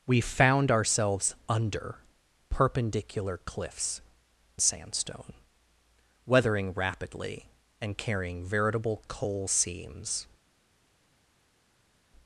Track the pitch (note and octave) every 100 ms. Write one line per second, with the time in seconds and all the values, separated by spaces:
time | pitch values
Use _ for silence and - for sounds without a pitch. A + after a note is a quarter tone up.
0 | - B2 - - C3 C#3 C#3 A2+ A2 -
1 | G#2 G2 - - - A2+ A2+ F2+ - -
2 | - _ _ _ _ - C3 - A#2 G#2
3 | - - G2 F2 - - F2 - - -
4 | - _ _ _ _ - - D#2+ E2+ -
5 | - - - - _ _ _ _ _ _
6 | _ _ - B2+ A#2 G#2 F#2+ F#2 F#2+ F#2
7 | F2+ - G2 G2 - _ _ _ G#2+ G2+
8 | - G2 F2+ F2 F#2 G#2+ G#2+ A2+ A2+ G#2+
9 | - - G#2 G2 F#2+ - - F2 F2 A2
10 | A2 - - _ _ _ _ _ _ _
11 | _ _ _ _ _ _ _ _ _ _
12 | _ -